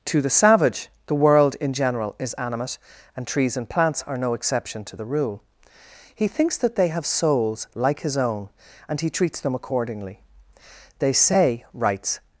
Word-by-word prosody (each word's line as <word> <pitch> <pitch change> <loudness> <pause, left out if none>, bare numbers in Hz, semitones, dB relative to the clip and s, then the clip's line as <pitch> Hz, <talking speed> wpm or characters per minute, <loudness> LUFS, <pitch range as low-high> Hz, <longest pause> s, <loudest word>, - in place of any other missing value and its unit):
To 155 - +1
the 140 - -2
savage 215 +9 +5 0.2
the 150 - -1
world 145 -1 +5
in 140 -2 -4
general 125 -6 -2
is 130 -3 -4
animate, 120 -1 -6 0.4
and 125 -2 -9
trees 130 -1 0
and 125 -4 -6
plants 165 -3 +1
are 140 -2 -5
no 125 -1 -2
exception 120 -2 -3
to - - -13
the 110 - -9
rule. 135 -5 -3 0.7
He 215 - -1
thinks 310 +10 0
that 235 -2 -1
they 185 -4 +2
have 165 -1 -5
souls 120 -9 +1
like 135 +5 -1
his 145 -3 -3
own, 110 -6 -2 0.4
and 150 -1 -4
he 165 - -1
treats 175 -1 -1
them 135 -3 -3
accordingly. 115 -6 -6 0.8
"They 135 -1 +1
say," 130 -8 +4
writes 100 -5 -2
135 Hz, 175 wpm, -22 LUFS, 120-150 Hz, 0.8 s, savage